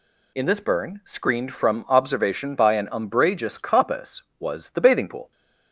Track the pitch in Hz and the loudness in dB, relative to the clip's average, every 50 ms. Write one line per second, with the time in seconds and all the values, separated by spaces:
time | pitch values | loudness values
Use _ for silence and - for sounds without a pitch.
0 | _ _ _ _ _ _ _ 127 131 156 208 202 - - 92 87 95 147 196 202 | _ _ _ _ _ _ _ -2 0 0 0 0 0 0 0 0 -2 -6 -10 -14
1 | _ - - - - 139 120 120 127 131 - - - 113 107 113 101 - 131 131 | _ -8 -8 -2 -2 0 0 0 -4 -8 -4 2 2 2 2 0 0 4 4 4
2 | 135 139 143 110 107 101 95 - - 139 139 - 113 107 110 107 101 - 117 127 | 4 2 0 0 0 0 0 -2 -6 -6 0 4 4 4 4 2 -2 -4 -6 -6
3 | 113 98 107 120 143 175 202 160 117 107 - - - - - 247 - - 78 - | -6 0 2 2 2 2 2 -2 -4 -6 -6 -6 -2 2 2 2 2 2 -4 -8
4 | - - - - _ _ _ _ 82 78 73 80 82 - _ 170 190 262 254 156 | -6 -14 -16 -16 _ _ _ _ -6 -6 -6 -6 -10 -8 _ 2 4 4 4 4
5 | 104 85 - 64 - _ _ _ _ _ _ _ _ _ | -2 -6 -8 -14 -14 _ _ _ _ _ _ _ _ _